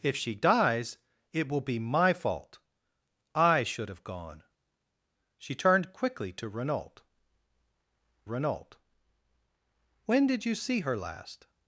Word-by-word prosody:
If 140 -2 0
she 120 -5 -3
dies 115 +3 +3 0.3
it 160 -2 -1
will 145 0 -1
be 130 -3 -3
my 130 +11 +4
fault. 175 - -5 0.8
I 165 -3 +6
should 115 -1 -4
have 95 -3 -14
gone." 80 -4 -12 0.9
She 140 - -8
turned 185 +4 +4
quickly 240 - -4
to 115 +4 -9
Renault 125 +7 -5 1.2
Renault. - - -5 1.3
"When 265 +5 +5
did 245 -4 -1
you 230 - +1
see 235 +2 -1
her 130 -6 -2
last?" 90 -5 -11
135 Hz, 125 wpm, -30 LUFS, 115-185 Hz, 1.3 s, I